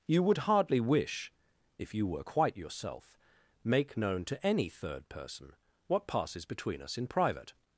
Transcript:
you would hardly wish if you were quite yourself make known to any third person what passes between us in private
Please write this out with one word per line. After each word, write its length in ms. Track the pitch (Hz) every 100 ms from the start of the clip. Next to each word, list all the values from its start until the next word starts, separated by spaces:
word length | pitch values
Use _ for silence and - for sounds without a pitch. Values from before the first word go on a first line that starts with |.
| -
you 160 | 165
would 160 | 180 180
hardly 400 | 139 208 190 131
wish 520 | 113 147 76 - - _ _ _ _ -
if 160 | 87
you 120 | 107
were 180 | 101 76
quite 360 | - 151 147 98
yourself 640 | 78 - 101 - _ _ _ _ _ _
make 340 | 113 131 143 -
known 280 | 104 92
to 220 | 90 139 196
any 220 | 208 87
third 400 | - 87 69 71
person 440 | 80 71 - 69 - _ _ _
what 200 | 190 -
passes 380 | 110 82 87
between 360 | - 85 113 73
us 160 | 69 -
in 100 | 123
private 460 | - 165 69 - _ _